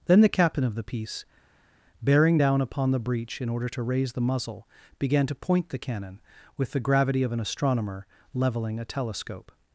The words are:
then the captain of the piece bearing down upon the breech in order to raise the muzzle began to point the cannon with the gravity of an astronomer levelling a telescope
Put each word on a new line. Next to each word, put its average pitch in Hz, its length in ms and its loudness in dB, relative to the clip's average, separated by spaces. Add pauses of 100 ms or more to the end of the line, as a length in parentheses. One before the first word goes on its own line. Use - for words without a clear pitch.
then 190 160 8
the 214 80 8
captain 165 340 2
of 117 120 -2
the 113 80 -6
piece - 420 -8 (760)
bearing 151 360 6
down 139 260 4
upon 131 300 -2
the 131 80 2
breech 117 420 -4
in 117 80 -2
order 120 200 -2
to - 120 -6
raise 127 320 -2
the 123 80 -4
muzzle 120 460 -4 (320)
began 139 280 2
to 143 80 -6
point 180 340 0
the 131 80 -6
cannon 98 440 -8 (360)
with 135 140 -2
the 139 80 -2
gravity 135 440 2
of 117 80 -2
an 117 80 -2
astronomer 107 640 -2 (280)
levelling 113 460 -2
a 117 60 -6
telescope 110 680 -8 (220)